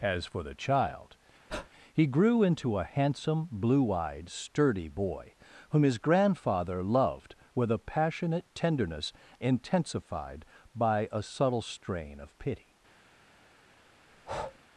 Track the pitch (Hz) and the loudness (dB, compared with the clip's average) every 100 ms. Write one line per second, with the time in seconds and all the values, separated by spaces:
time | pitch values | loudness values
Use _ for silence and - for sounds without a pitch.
0 | 104 90 - 92 73 69 - 139 101 - | 0 -2 -4 -8 -8 -8 0 0 0 -4
1 | - - _ - - - - - - - | -18 -20 _ -20 -12 -12 -12 -20 -4 2
2 | 156 131 214 240 190 165 127 101 85 - | 2 6 6 6 4 4 0 -2 -2 0
3 | 143 - - 156 165 107 117 139 120 90 | 0 0 -2 -2 -2 -2 2 4 4 0
4 | 80 73 85 - - - 147 98 80 78 | -4 -8 -12 -14 -6 2 2 2 -6 -4
5 | 98 71 - _ - - - 151 143 117 | -4 -4 -12 _ -20 -20 0 4 4 2
6 | 151 175 202 180 - 95 87 90 92 127 | 2 4 4 2 0 0 0 -2 2 2
7 | 110 67 - - - - 113 110 - 156 | 2 -2 -14 -20 -8 -2 0 0 -2 -2
8 | 160 - 170 165 - - 170 147 90 80 | -2 -2 -4 -4 -6 -4 0 0 -2 -4
9 | - - - - 123 127 - 185 151 101 | -10 -14 -20 -6 0 0 0 -2 -2 -8
10 | - 82 67 69 - - - 113 117 107 | -6 -8 -8 -14 -18 -20 -16 -2 2 2
11 | 110 107 - - 135 120 - - - 90 | 0 -4 -6 0 0 0 -6 -12 -6 -6
12 | 73 71 73 _ 143 110 _ _ _ _ | -6 -14 -18 _ -8 -8 _ _ _ _
13 | _ _ _ _ _ _ _ _ _ _ | _ _ _ _ _ _ _ _ _ _
14 | _ - - - - - _ | _ -20 -10 -8 -8 -14 _